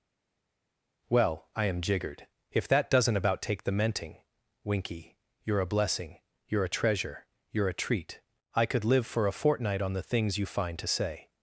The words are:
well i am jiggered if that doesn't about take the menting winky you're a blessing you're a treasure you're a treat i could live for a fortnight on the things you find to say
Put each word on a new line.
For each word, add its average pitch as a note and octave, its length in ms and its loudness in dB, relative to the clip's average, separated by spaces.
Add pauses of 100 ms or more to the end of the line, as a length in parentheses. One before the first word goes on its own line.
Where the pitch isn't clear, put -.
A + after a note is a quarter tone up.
(1080)
well G2+ 440 4
i G#2+ 120 0
am F2 160 0
jiggered F2 460 -2 (220)
if - 200 0
that C#3 200 2
doesn't A#2+ 260 4
about F#2+ 260 0
take - 220 -4
the G2 80 0
menting G#2 500 -4 (420)
winky F#2 540 -6 (260)
you're G#2 160 0
a F#2 60 2
blessing F#2+ 540 -2 (280)
you're G#2 160 0
a F2+ 60 -2
treasure F#2+ 560 -2 (260)
you're G#2 160 2
a F2+ 60 -2
treat - 480 -4 (320)
i A#2 120 2
could G#2+ 200 -2
live B2 200 4
for G#2+ 220 0
a F#2+ 40 0
fortnight A2 500 0
on F#2+ 100 -2
the F#2 100 -2
things G#2+ 360 0
you G2+ 80 0
find F2 320 -4
to - 100 -8
say E2 400 -4 (140)